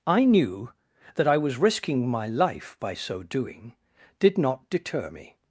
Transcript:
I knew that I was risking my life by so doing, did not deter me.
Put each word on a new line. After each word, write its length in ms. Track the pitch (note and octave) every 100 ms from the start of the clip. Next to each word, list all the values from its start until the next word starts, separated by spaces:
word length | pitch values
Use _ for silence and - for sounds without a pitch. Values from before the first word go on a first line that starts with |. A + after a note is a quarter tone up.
| -
I 180 | F#3+
knew 460 | C4 G#3 A2+ F#2+ A#2+ _ _ _ -
that 140 | - D3
I 100 | D3+
was 220 | D3 B2
risking 500 | G#3 G#3+ - C3+ B2
my 160 | A#2
life 500 | A2 A#2 F3 - - -
by 160 | G#2+
so 260 | F2+ - F#2+
doing, 540 | F2+ C3+ A#2 - A#2 _ _ _ - _
did 180 | G3
not 320 | G3 C#3 C3 _
deter 400 | F3+ - D3+ D#2+
me. 240 | D#2+ - _ _